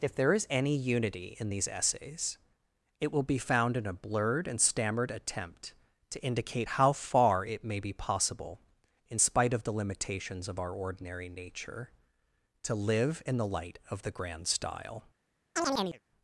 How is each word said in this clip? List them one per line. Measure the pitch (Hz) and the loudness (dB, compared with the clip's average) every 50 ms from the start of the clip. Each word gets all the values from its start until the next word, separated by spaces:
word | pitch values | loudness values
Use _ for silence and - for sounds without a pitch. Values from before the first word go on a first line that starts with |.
If | 147 139 - | -2 -2 0
there | - 131 139 190 | 2 4 4 4
is | 220 - - | 4 2 2
any | 143 131 135 143 147 | 0 2 2 2 2
unity | 139 127 127 120 120 110 104 92 92 90 - - - | 2 2 2 2 4 2 0 -2 -6 -10 -12 -8 -6
in | 113 104 | -4 -4
these | 101 98 - | -2 -2 -2
essays, | - - 92 - - - - - 139 156 170 - - - _ _ _ _ _ _ _ _ _ _ _ _ _ | -4 -2 0 0 0 0 -2 -10 -14 -8 -6 -6 -6 -6 _ _ _ _ _ _ _ _ _ _ _ _ _
it | 151 151 | -4 0
will | 156 147 135 | 2 0 2
be | 135 139 | 2 0
found | 123 - - 135 120 117 120 120 | 0 2 4 4 4 6 4 2
in | 127 107 | 0 -2
a | 101 90 | -2 -6
blurred | 92 - 104 107 107 107 113 123 156 185 | -6 -6 -2 0 2 2 2 2 0 -2
and | 175 123 113 | -2 2 4
stammered | - - - - 110 107 107 117 123 127 | 2 4 4 2 0 0 0 0 -2 -2
attempt | 107 107 - - - 113 90 87 - - - - - _ _ _ _ _ _ _ | -4 -8 -8 -8 -6 -6 -8 -8 -12 -16 -18 -18 -18 _ _ _ _ _ _ _
to | - - - | -12 -4 -2
indicate | 131 120 120 113 - - 123 113 | 0 0 0 -2 -2 -4 -4 -2
how | - - - 135 139 147 | -2 4 6 6 6 6
far | - - - - 127 123 110 95 92 98 | 2 -6 4 6 8 8 8 6 4 0
it | 110 110 104 - | -2 -6 -6 -4
may | 113 104 101 | -4 -4 -2
be | 101 101 95 | -4 -6 -6
possible, | - - - 101 95 - - 98 - - - 85 - _ _ _ _ _ _ _ _ _ | -6 -2 -2 0 0 0 -2 -2 -6 -10 -12 -12 -14 _ _ _ _ _ _ _ _ _
in | _ 120 | _ 2
spite | 110 - - - 131 123 123 | 2 2 4 4 4 4 4
of | 127 117 | 2 0
the | - 117 | -2 -2
limitations | 107 110 104 98 92 - - - 101 92 - - 98 92 87 98 | -2 0 -2 -2 -2 -4 -4 -4 -4 -6 -4 -6 -8 -8 -6 -6
of | 90 92 | -6 -4
our | 90 90 | -6 -4
ordinary | 92 98 95 92 90 90 95 90 90 90 90 90 | -4 -4 -4 -6 -6 -6 -8 -10 -8 -8 -10 -10
nature, | 87 92 90 87 - - - - - 110 123 - - _ _ _ _ _ _ _ _ _ _ _ _ _ | -10 -12 -12 -12 -12 -12 -12 -10 -10 -10 -12 -12 -14 _ _ _ _ _ _ _ _ _ _ _ _ _
to | - - 120 | -4 -2 -2
live | 104 101 104 110 110 120 147 160 - - | 0 2 2 4 4 4 2 0 -4 -4
in | - 127 | -2 0
the | 120 110 | 0 0
light | 98 98 82 85 87 - - _ - | 0 -2 -2 -4 -6 -14 -16 _ -8
of | 107 98 | -8 -6
the | - 110 | -6 -8
"grand | - - 92 87 82 82 87 - | -6 -6 -6 -6 -8 -6 -2 -2
style." | - - - 82 - - - - - - - - _ _ _ _ _ _ _ _ _ 339 339 277 277 247 196 180 156 123 _ _ _ _ | -2 -2 -2 -6 -6 -8 -10 -10 -12 -12 -14 -18 _ _ _ _ _ _ _ _ _ -2 0 0 0 0 0 -2 -4 -10 _ _ _ _